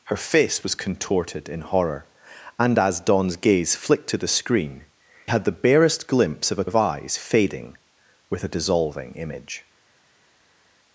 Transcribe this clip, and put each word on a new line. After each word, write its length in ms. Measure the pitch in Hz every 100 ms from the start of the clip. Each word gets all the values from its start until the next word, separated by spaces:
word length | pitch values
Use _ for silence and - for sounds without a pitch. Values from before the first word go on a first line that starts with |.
Her 120 | - 104
face 460 | - 160 113 -
was 120 | 95
contorted 720 | - 98 90 - 92 82 78 -
in 140 | 82
horror, 460 | 76 95 85 71 - _ - - - -
and 180 | 120 113
as 200 | 95 87
Don's 360 | - 98 95
gaze 400 | 85 107 95 82
flicked 340 | - - 147 -
to 80 | 104
the 100 | -
screen 580 | - - 113 73 67 - _ _ _ -
had 180 | 117
the 140 | 98 85
barest 480 | 123 147 160 - -
glimpse 440 | 127 90 73 -
of 80 | 98
a 60 |
of 120 | 92 113
eyes 400 | 101 71 64 -
fading 640 | - 113 101 65 58 - _ _ _ _ _
with 160 | 90
a 40 | 95
dissolving 640 | 90 80 87 78 71 62
image. 500 | 67 80 69 - - _ _ _ _ _ _ _ _ _ _ _ _ _